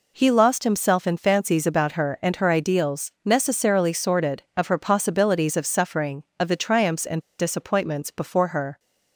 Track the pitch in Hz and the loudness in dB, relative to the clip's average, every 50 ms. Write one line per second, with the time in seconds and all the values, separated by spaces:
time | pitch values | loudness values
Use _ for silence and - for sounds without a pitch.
0 | _ _ _ - 254 262 240 226 220 240 262 - - 233 208 - - 214 185 185 | _ _ _ 2 2 4 6 6 4 4 2 0 -2 -2 -2 0 2 2 2 2
1 | - 180 170 - - 202 196 202 190 - 180 160 156 170 156 165 151 151 - 170 | 0 -2 -4 0 0 2 2 2 2 0 0 0 0 0 0 0 0 0 -2 -2
2 | 151 143 135 - - 180 180 - 190 180 165 160 151 - 185 180 160 143 143 151 | -2 -2 -4 -2 -2 -4 -2 0 0 2 2 2 0 0 0 0 0 0 -4 -6
3 | - - _ _ _ 202 220 269 - - 247 - - 214 202 190 175 170 170 - | -8 -12 _ _ _ 0 2 2 2 -2 -2 0 0 2 2 2 2 0 -2 -2
4 | - 190 180 180 160 143 139 - _ _ _ - 175 - 190 156 - - 202 202 | -2 0 0 0 0 -2 -4 -6 _ _ _ -4 -2 -2 -2 -4 0 0 0 0
5 | - 208 175 190 202 214 190 165 156 156 - 165 147 - - 190 180 - - 160 | 0 -2 0 0 2 2 2 0 0 0 -2 -2 -4 -2 -2 -2 -2 -2 -2 -4
6 | 151 143 139 143 - _ _ _ 175 170 180 165 - - - 170 214 170 165 165 | -4 -4 -6 -10 -14 _ _ _ -2 -2 -2 -4 0 0 2 2 2 0 0 -4
7 | - - 160 160 - _ _ - 175 165 - 156 _ - 208 196 180 165 151 143 | -6 -6 -6 -6 -6 _ _ -4 -4 -2 -2 -6 _ -2 -2 -2 -2 -2 -6 -6
8 | 147 - _ - 156 - - 180 180 175 156 151 139 139 139 _ _ _ _ _ | -6 -10 _ -8 -10 -2 0 0 0 0 -2 -4 -4 -4 -10 _ _ _ _ _
9 | _ _ _ | _ _ _